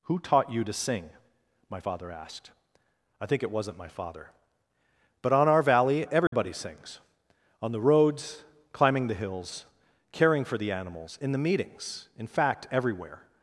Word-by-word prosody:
"Who 170 Hz, +3 st, -2 dB
taught 140 Hz, -7 st, +3 dB
you 115 Hz, 0 st, -1 dB
to 105 Hz, -, -7 dB
sing?" 105 Hz, -, -3 dB, 0.6 s
my -, -, -10 dB
father 90 Hz, 0 st, -7 dB
asked. 80 Hz, -1 st, -14 dB, 0.7 s
"I -, -, -5 dB
think 140 Hz, -3 st, -1 dB
it -, -, -3 dB
wasn't 105 Hz, -1 st, -5 dB
my 90 Hz, -2 st, -14 dB
father. 80 Hz, -, -12 dB, 0.9 s
But 125 Hz, +1 st, +1 dB
on 145 Hz, +3 st, +6 dB
our 155 Hz, +1 st, +7 dB
valley, 140 Hz, +1 st, +4 dB
everybody 165 Hz, +2 st, +1 dB
sings. -, -, -12 dB, 0.6 s
On 115 Hz, +1 st, -4 dB
the 110 Hz, -2 st, -5 dB
roads, 150 Hz, +2 st, +3 dB, 0.3 s
climbing 135 Hz, -4 st, +3 dB
the 110 Hz, -, -2 dB
hills, 95 Hz, -4 st, -8 dB, 0.5 s
caring 160 Hz, -4 st, +4 dB
for 120 Hz, -, -4 dB
the 105 Hz, -1 st, -4 dB
animals, 85 Hz, -4 st, -9 dB
in 135 Hz, -1 st, -3 dB
the 135 Hz, -, -1 dB
meetings; 170 Hz, +8 st, -3 dB
in -, -, -10 dB
fact, -, -, 0 dB
everywhere." 125 Hz, -8 st, -3 dB
125 Hz, 160 wpm, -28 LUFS, 100-150 Hz, 0.9 s, our